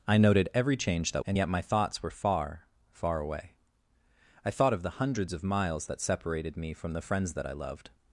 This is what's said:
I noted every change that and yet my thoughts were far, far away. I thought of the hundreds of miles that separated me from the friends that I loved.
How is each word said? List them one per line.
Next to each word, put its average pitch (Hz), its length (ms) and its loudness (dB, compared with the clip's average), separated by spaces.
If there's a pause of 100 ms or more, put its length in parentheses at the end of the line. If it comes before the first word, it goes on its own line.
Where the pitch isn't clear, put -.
I 107 100 6
noted 101 360 8
every 127 240 2
change 85 340 0
that - 140 -2
and 98 120 0
yet 95 120 2
my 90 140 0
thoughts - 420 0
were 80 60 -4
far, 80 580 -2 (240)
far 85 280 -2
away. 76 320 -6 (920)
I 104 80 -2
thought 131 220 2
of 87 80 -2
the 87 200 -4
hundreds 107 320 -2
of 82 80 -6
miles 95 440 -2
that - 160 -8
separated 80 560 -4
me 80 160 -6
from 82 200 -8
the 82 80 -4
friends 95 320 -2
that 67 140 -6
I 67 60 -6
loved. 69 380 -10 (220)